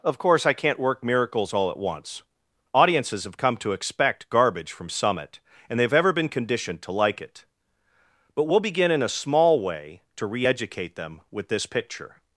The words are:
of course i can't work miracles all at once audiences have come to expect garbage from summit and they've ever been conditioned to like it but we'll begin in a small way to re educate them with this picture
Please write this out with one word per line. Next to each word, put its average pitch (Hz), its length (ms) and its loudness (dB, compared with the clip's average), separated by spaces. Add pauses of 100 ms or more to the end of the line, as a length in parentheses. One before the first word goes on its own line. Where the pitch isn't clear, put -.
of 151 140 0
course 170 280 4
i 143 80 6
can't 143 260 0
work 131 240 -2
miracles 120 500 0
all 98 160 2
at - 80 -6
once 85 460 -8 (500)
audiences 139 520 4
have 95 120 -14
come 123 200 0
to 104 160 -4
expect - 560 -4
garbage 110 420 2
from 87 180 -14
summit 90 500 -4 (300)
and 117 100 -2
they've 120 140 2
ever 170 180 4
been 160 180 -2
conditioned 113 540 -4
to - 80 -12
like 104 300 0
it - 240 -18 (880)
but 147 120 0
we'll 175 160 4
begin 180 300 2
in 147 120 2
a 107 60 0
small 156 520 4
way 82 400 -8 (140)
to 113 100 -6
re 120 220 -2
educate 117 500 -2
them 80 260 -10 (100)
with 104 180 -8
this 107 180 -2
picture - 520 -8 (200)